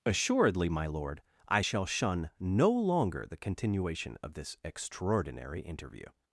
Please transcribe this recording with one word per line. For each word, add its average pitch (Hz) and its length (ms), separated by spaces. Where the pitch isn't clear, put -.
"Assuredly, 107 640
my 78 180
lord, 76 340
I 104 140
shall 98 260
shun 90 540
no 101 320
longer 170 560
the 80 100
continuation 92 840
of 78 120
this 76 280
extraordinary 80 960
interview." 53 440